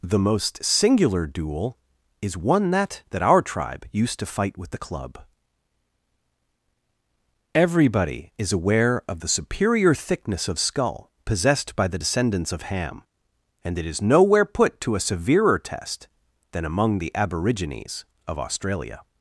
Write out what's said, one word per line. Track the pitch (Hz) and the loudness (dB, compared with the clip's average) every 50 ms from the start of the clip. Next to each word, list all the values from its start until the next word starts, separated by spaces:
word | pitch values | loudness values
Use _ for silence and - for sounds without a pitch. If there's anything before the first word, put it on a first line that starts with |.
| - | 0
The | 87 107 | 2 2
most | 101 95 104 110 101 - - _ - - | 4 4 4 2 2 0 -4 _ -4 -2
singular | - - - - 220 269 226 185 120 92 87 82 | 0 2 4 4 4 6 6 4 4 2 0 -2
duel | 73 67 87 78 76 73 76 98 131 123 _ _ _ _ _ _ _ _ _ - | -4 -6 -6 -6 -6 -6 -4 -6 -6 -8 _ _ _ _ _ _ _ _ _ -8
is | 101 - | -6 -6
one | 92 78 113 170 202 208 180 | -4 0 2 2 2 2 2
that | 180 190 202 - - - _ _ | 2 0 0 -2 -6 -18 _ _
that | - 92 | -4 0
our | 90 107 170 185 - | 4 4 4 4 4
tribe | - - 95 71 58 65 - - - | 0 -6 -6 -6 -6 -8 -12 -16 -6
used | - 104 113 - - - | -2 -2 -2 -2 -2 -8
to | 104 | -10
fight | - - - 101 101 - | -8 -4 -4 -4 -4 -4
with | - 92 - | -10 -12 -12
the | - - | -12 -12
club. | - - 92 71 65 62 - - - _ _ _ _ _ _ _ _ _ _ _ _ _ _ _ _ _ _ _ _ _ _ _ _ _ _ _ _ _ _ _ _ _ _ _ _ _ _ _ _ _ _ _ _ _ _ | -10 -10 -10 -10 -10 -12 -16 -20 -20 _ _ _ _ _ _ _ _ _ _ _ _ _ _ _ _ _ _ _ _ _ _ _ _ _ _ _ _ _ _ _ _ _ _ _ _ _ _ _ _ _ _ _ _ _ _
Everybody | 156 175 175 170 170 151 123 104 107 90 73 62 60 76 - _ | 2 2 4 6 4 4 6 4 2 0 0 -4 -8 -12 -16 _
is | - 107 90 | -6 -2 -2
aware | 104 90 82 98 107 113 117 120 123 113 _ | -2 0 2 2 4 4 4 2 0 -2 _
of | - 95 80 | -8 -10 -8
the | 85 | -4
superior | 85 - - 85 _ - - 196 226 233 226 190 175 139 | -4 -4 -4 -4 _ -2 0 2 2 2 4 4 4 4
thickness | - - - 185 - _ 113 98 82 - | 2 0 -4 -4 -4 _ -6 -4 -4 -4
of | - 80 | -4 -2
skull | - - - _ 143 127 107 - - - _ _ _ _ | -2 -4 -2 _ -2 -4 -4 -4 -8 -18 _ _ _ _
possessed | - 113 87 85 135 143 139 - - - | -2 -2 2 4 2 2 2 -2 -6 -2
by | - 101 90 | -2 -2 -2
the | 85 | -2
descendants | 85 82 - - 123 123 120 101 92 85 - | -4 -4 -2 0 0 0 2 0 0 -2 -4
of | 92 82 - - | -6 -8 -6 -6
Ham, | 98 92 85 67 - - _ _ _ _ _ _ _ _ _ _ _ _ _ | -6 -6 -6 -6 -10 -14 _ _ _ _ _ _ _ _ _ _ _ _ _
and | 87 87 85 | -6 -4 -4
it | 80 | -4
is | 82 76 - | -6 -4 -2
nowhere | 101 107 135 170 190 202 208 208 208 | 2 4 6 6 8 6 6 4 4
put | - _ - 233 - _ _ | 0 _ 0 0 0 _ _
to | - 123 110 | -4 -2 -2
a | 95 | -2
severer | - - 101 85 85 117 147 196 220 185 110 | -2 -2 -4 -2 0 2 2 4 4 2 2
test | 85 - - - - - - - - - _ _ _ _ _ _ _ _ _ | 0 -2 -8 -10 -10 -10 -12 -12 -12 -14 _ _ _ _ _ _ _ _ _
than | - 90 82 | -6 -6 -4
among | 78 82 98 110 110 104 95 | -2 0 0 2 2 0 -2
the | 85 - - | -4 -4 -2
aborigines | - 104 87 87 82 85 110 127 95 90 76 65 53 50 - - - - _ _ _ _ | -2 -2 -2 -2 -2 0 0 0 -2 -4 -6 -6 -10 -12 -12 -14 -14 -16 _ _ _ _
of | - 80 | -8 -8
Australia. | 73 64 - - - - 95 98 87 64 55 55 - _ _ _ _ | -8 -6 -8 -8 -6 -4 -4 -4 -4 -6 -10 -12 -16 _ _ _ _